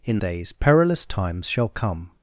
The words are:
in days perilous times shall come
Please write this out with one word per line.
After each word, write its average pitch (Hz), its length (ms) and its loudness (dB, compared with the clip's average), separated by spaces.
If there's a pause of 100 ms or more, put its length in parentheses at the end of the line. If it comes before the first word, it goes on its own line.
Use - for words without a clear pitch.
in 110 180 0
days 87 320 -4
perilous 165 560 4
times 87 420 -4
shall 117 200 0
come 90 420 -6 (120)